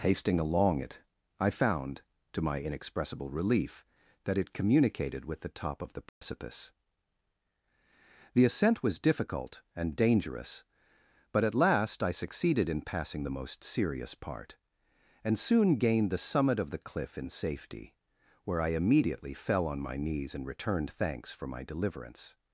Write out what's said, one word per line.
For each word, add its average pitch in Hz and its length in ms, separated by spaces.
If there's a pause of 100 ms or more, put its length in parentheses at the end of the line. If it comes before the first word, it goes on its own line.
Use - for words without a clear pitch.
Hasting 92 380
along 82 420
it, - 220 (400)
I 101 100
found, 73 520 (280)
to - 100
my 71 200
inexpressible 73 720
relief, 87 540 (420)
that 95 120
it 92 160
communicated 98 720
with 76 160
the 78 80
top - 320
of - 120
the - 100
precipice. - 680 (1600)
The 123 100
ascent 214 380
was 104 160
difficult 95 640 (120)
and 82 200
dangerous; 87 680 (680)
but 107 140
at 107 100
last 127 480
I 92 80
succeeded 104 580
in 78 120
passing 78 420
the 67 140
most - 260
serious 69 520
part, - 420 (680)
and 110 160
soon 208 380
gained 110 340
the 90 60
summit 135 420
of 76 120
the 80 80
cliff - 380
in - 120
safety, - 680 (480)
where 87 180
I 80 100
immediately 85 640
fell 92 320
on 71 140
my 65 160
knees 73 400
and 69 100
returned 76 460
thanks 73 400
for - 160
my 64 160
deliverance. 73 720 (180)